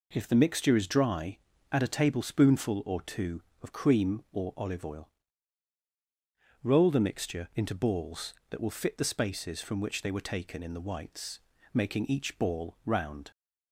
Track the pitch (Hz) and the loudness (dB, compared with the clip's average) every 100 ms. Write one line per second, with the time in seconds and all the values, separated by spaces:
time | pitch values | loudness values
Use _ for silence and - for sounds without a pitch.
0 | _ 120 - 120 160 - 143 117 98 139 | _ -6 4 6 6 4 4 4 4 2
1 | 131 87 82 98 _ _ _ 143 127 - | 2 0 -6 -12 _ _ _ 0 0 2
2 | 151 127 - - 139 135 - 101 98 90 | 2 0 -4 6 6 6 2 -4 -2 -6
3 | - - 90 87 _ _ - - 151 117 | -6 -6 -4 -6 _ _ -16 0 4 4
4 | 95 107 _ 101 92 - 101 87 78 76 | 4 -2 _ -6 -6 -6 -6 -6 -8 -10
5 | 78 _ _ _ _ _ _ _ _ _ | -16 _ _ _ _ _ _ _ _ _
6 | _ _ _ _ _ _ 113 143 180 139 | _ _ _ _ _ _ 2 6 6 4
7 | 98 - - 87 87 - 104 92 120 92 | 2 -2 -8 -8 -6 -6 -4 0 0 0
8 | 78 82 - - _ - 110 - - - | -4 -10 -12 -16 _ -6 -6 -4 -6 -4
9 | 139 - 107 - - 80 - 101 104 - | -4 -2 -4 -4 -10 -10 -6 -4 -4 -6
10 | 101 98 - 95 87 82 85 85 92 85 | -4 -6 -4 -8 -8 -10 -10 -8 -8 -8
11 | 78 - - - _ _ _ 120 104 110 | -10 -14 -14 -14 _ _ _ -2 0 -2
12 | 107 139 - - 98 82 82 _ 110 110 | -2 -2 -4 -2 -2 -2 -8 _ -2 -2
13 | 78 73 69 _ _ _ _ | -2 -10 -16 _ _ _ _